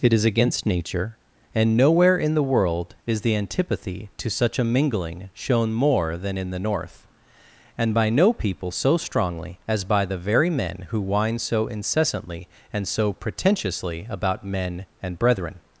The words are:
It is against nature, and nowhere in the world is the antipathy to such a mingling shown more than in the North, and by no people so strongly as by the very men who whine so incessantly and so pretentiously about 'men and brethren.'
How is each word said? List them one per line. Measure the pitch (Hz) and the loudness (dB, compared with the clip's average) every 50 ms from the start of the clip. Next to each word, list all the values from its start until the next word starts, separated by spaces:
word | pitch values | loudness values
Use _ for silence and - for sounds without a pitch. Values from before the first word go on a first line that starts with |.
It | - 120 113 | 6 4 4
is | 110 104 | 4 4
against | 113 101 110 120 147 - - - | 2 4 4 2 2 0 -2 0
nature, | 107 92 87 85 - - 90 92 113 113 _ _ _ _ _ _ _ - | 0 0 0 -2 -2 -4 -4 -4 -4 -8 _ _ _ _ _ _ _ 0
and | 113 113 113 113 | 0 2 4 4
nowhere | 117 131 151 165 170 180 180 185 | 4 6 6 6 6 6 4 4
in | 175 147 151 156 | 4 0 0 2
the | 156 143 | 0 2
world | 135 135 117 95 87 85 85 87 - - _ _ | 2 2 4 4 4 2 0 -2 -6 -10 _ _
is | - 113 107 | -2 -2 0
the | - 117 110 | 2 0 2
antipathy | 104 101 - - - 180 - 104 - - 101 90 95 104 - _ | 2 -2 -2 -2 -2 0 0 -2 -4 -2 -8 -8 -8 -12 -14 _
to | - - 113 | -8 -6 -6
such | - - 123 113 - | -2 0 0 0 2
a | - 120 | 0 0
mingling | 113 117 131 151 147 117 98 85 82 85 90 95 92 | 2 2 2 2 2 0 -2 -2 -4 -6 -10 -12 -14
shown | _ - - - 123 117 113 113 110 | _ -12 -2 0 2 2 2 0 0
more | 113 131 147 131 98 82 80 85 | 2 2 2 4 2 2 0 -2
than | 85 95 98 95 95 | -2 -4 -4 -4 -4
in | 95 90 | -4 -4
the | 92 90 | -4 -2
North, | 95 107 104 85 85 85 - - - _ _ _ _ _ _ - - - - - - - _ | -2 -2 -2 -2 -4 -8 -14 -20 -20 _ _ _ _ _ _ -20 -20 -20 -20 -20 -20 -16 _
and | - 117 113 104 | -2 0 2 2
by | 113 110 107 | 2 2 4
no | 113 131 175 214 233 | 4 4 4 4 2
people | - - 101 85 - - 90 | 2 -2 -2 -2 -2 -6 -6
so | - - - 131 165 | -6 0 0 2 2
strongly | 170 - - - 123 98 90 87 82 80 85 87 - _ | 2 -2 -2 -2 0 0 0 -2 -6 -8 -10 -12 -12 _
as | - 110 104 95 | -4 -2 -2 0
by | 98 107 101 101 | 0 0 0 2
the | 90 95 | 0 -4
very | 87 87 98 110 127 160 180 | -4 -2 0 2 2 2 2
men | 170 131 98 85 87 90 90 - | 0 0 -2 -2 -4 -8 -8 -4
who | - 107 | -4 -2
whine | 98 95 98 104 107 113 113 | -2 0 0 0 0 0 -2
so | 117 - - 117 110 110 | -4 -4 -2 0 0 0
incessantly | - 110 107 101 - - 156 160 - - 95 95 92 85 85 90 _ - - - _ - | -2 -4 -6 -6 -2 0 0 0 0 -2 -6 -6 -8 -10 -10 -10 _ -20 -20 -16 _ -6
and | 104 101 | -6 -4
so | - - - 107 104 98 | -2 0 0 0 0 0
pretentiously | _ - 107 - - - 190 208 - - 95 87 - - 87 82 80 95 117 | _ -6 -8 -6 0 2 2 2 2 -2 -4 -4 -2 -4 -4 -4 -6 -6 -8
about | 107 90 101 95 95 - - | -6 -2 -2 -2 -2 -2 -4
'men | 98 98 95 92 90 90 87 92 _ _ _ - | -4 -2 -2 -2 -2 -4 -6 -10 _ _ _ -6
and | 92 90 - | -6 -4 0
brethren.' | 120 123 123 101 87 78 80 - _ _ _ _ | 2 2 2 2 -2 -6 -8 -12 _ _ _ _